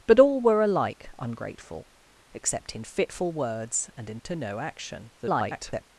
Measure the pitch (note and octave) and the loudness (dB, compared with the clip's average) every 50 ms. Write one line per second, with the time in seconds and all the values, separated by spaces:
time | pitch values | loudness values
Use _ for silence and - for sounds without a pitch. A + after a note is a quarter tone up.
0 | _ - A3+ B3 C4+ C#4+ C#4 C4 A#3 A#3 G#3+ G#3+ G#3+ G#3 F#3+ D#3+ A#2+ G#2 - _ | _ 8 10 10 10 8 6 4 4 6 6 6 4 4 4 2 2 0 -2 _
1 | - - - - - A#2 A#2 - G#2 G#2 - - - - E2 D#2+ - - _ _ | -16 -18 -12 -8 -8 -8 -6 -6 -8 -10 -10 -12 -16 -14 -14 -14 -14 -16 _ _
2 | _ _ _ _ _ _ - - - - - - - - - A2 A2+ - - - | _ _ _ _ _ _ -18 -6 -4 -4 -4 -4 -8 -10 -12 -12 -12 -6 -2 -2
3 | F#3 - - - F#3+ F3 D#3+ D3+ C3+ A#2 A2 A2+ A2+ A2+ - - - - - - | -2 -2 -2 -4 -4 -4 -2 -2 -4 -4 -4 -6 -6 -4 -4 -4 -4 -6 -10 -14
4 | A2 G#2 A2 A#2 _ - F3+ E3 B2+ G2+ G2+ A2 C#3+ D#3+ - - - - - - | -12 -10 -12 -12 _ -8 -6 -6 -6 -6 -6 -6 -8 -8 -10 -12 -14 -12 -12 -14
5 | G#2+ A#2 _ _ - - E3+ B2+ G#2+ G2+ - - - - - - - _ _ | -16 -18 _ _ -4 -2 0 0 0 -2 -6 -10 -10 -8 -8 -8 -8 _ _